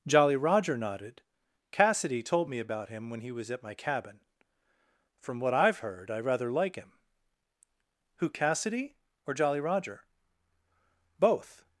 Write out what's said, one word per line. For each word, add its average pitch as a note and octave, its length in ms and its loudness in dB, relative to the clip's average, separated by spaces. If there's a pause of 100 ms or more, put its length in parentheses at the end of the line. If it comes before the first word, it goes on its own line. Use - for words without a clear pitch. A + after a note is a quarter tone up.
Jolly C#3+ 280 8
Roger E3 420 2
nodded. G#2 440 -8 (480)
"Cassidy D#3 540 2
told E3+ 260 0
me B2+ 80 -4
about G#2+ 320 -4
him A2+ 220 -10
when A#2 100 -8
he B2 100 -10
was A#2 200 -8
at B2 120 -8
my G#2 120 -10
cabin. B2 460 -4 (1000)
From B2 200 -8
what B2+ 140 2
I've F#3 260 4
heard F#2+ 300 -10
I A2 100 -4
rather B2 320 0
like F3+ 240 -2
him." - 180 -14 (1200)
"Who E3+ 140 -4
Cassidy, G#3 680 -2 (320)
or C#3 80 -6
Jolly D3 240 0
Roger?" D#3+ 460 -4 (1120)
"Both." - 460 2 (160)